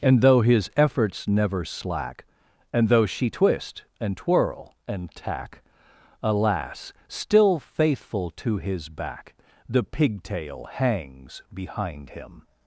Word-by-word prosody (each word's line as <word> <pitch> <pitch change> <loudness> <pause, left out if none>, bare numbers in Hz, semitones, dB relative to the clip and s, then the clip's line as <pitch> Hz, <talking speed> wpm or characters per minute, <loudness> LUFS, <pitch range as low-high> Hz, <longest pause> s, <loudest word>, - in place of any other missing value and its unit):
And 130 -4 +6
though 130 -1 +8
his 110 -4 +4
efforts 130 -8 +2
never 100 -4 +1
slack, 80 -7 -6 0.5
And 115 -2 +3
though 115 -2 +6
she 120 +4 -2
twist, 110 - 0 0.2
and 100 -4 -3
twirl, - - 0
and 90 -4 -6
tack, - - -8 0.6
Alas! 105 -4 -1
still 205 -5 +4
faithful 130 - -2
to 110 +5 -3
his 90 -5 -5
back 80 - -10 0.3
The 125 +1 +2
pigtail 95 - -3
hangs 75 - -4
behind 85 -7 -7
him. - - -15
105 Hz, 120 wpm, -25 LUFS, 90-125 Hz, 0.6 s, though